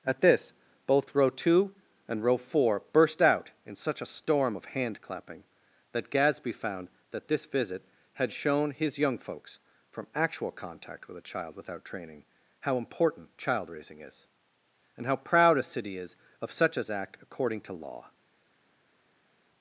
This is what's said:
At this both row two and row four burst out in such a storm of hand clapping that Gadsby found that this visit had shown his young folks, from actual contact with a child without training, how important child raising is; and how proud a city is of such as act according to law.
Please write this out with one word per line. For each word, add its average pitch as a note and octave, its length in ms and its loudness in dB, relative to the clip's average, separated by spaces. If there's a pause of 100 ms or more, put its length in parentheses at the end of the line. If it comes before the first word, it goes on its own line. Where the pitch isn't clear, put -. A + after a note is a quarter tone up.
At C3 160 0
this D#3 320 6 (340)
both C3+ 260 2
row C#3 160 6
two F3 440 4 (340)
and A2 160 -4
row B2 140 4
four B2 540 0
burst D#3 300 6
out C#3 300 4 (140)
in G#2+ 100 -12
such - 260 -6
a A2 120 -8
storm C3+ 440 0
of E2+ 100 -10
hand B2 360 -6
clapping F2 420 -12 (480)
that - 180 -4
Gadsby C#3 420 0
found F#2+ 360 -8 (220)
that - 180 -10
this D#3 180 -2
visit F#2+ 380 -4 (300)
had B2 180 -4
shown D3 400 0
his C#3+ 260 -4
young C#3 200 0
folks, - 400 -12 (320)
from - 240 -12
actual D3 380 -2
contact E2+ 560 -14
with G2 80 -14
a F2 60 -14
child E2+ 340 -8
without F2+ 280 -12
training, D#2+ 400 -12 (360)
how C3 180 -2
important A#2+ 580 -2
child G#2+ 320 -2
raising D#2 320 -14
is; - 260 -20 (720)
and A#2+ 100 -8
how C3+ 100 0
proud E3+ 420 6
a B2+ 40 0
city G2+ 360 -8
is F2+ 180 -12 (240)
of A#2 100 -8
such E3 280 2
as A2+ 120 -6
act G2 320 -8
according A2+ 380 -4
to G2 140 -12
law. C2+ 360 -14 (1500)